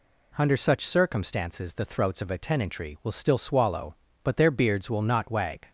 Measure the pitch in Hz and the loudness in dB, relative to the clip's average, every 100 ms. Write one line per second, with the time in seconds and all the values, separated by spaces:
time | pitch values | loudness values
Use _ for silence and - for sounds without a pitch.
0 | _ _ _ - 143 135 - 139 - 175 | _ _ _ -2 2 2 2 2 2 2
1 | 180 107 - 110 85 - 90 - 107 - | 2 0 -4 -4 -6 -8 -10 -6 -6 0
2 | 98 - 92 92 - 151 95 - 78 85 | 0 0 -6 -6 -2 -2 0 -4 -10 -8
3 | 113 - - 131 - 135 110 82 76 - | -6 0 2 2 2 2 2 0 -8 -14
4 | _ _ - 127 160 127 120 101 - 107 | _ _ -4 4 4 4 2 2 -2 -2
5 | 107 120 - 110 87 67 - | 0 0 0 -4 -4 -6 -16